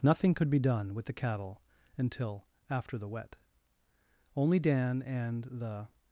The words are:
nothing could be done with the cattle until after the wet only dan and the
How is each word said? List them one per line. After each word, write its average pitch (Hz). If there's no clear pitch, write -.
nothing 165
could 156
be 143
done 113
with 110
the 123
cattle 101
until 117
after 127
the 104
wet -
only 160
dan 131
and 120
the 113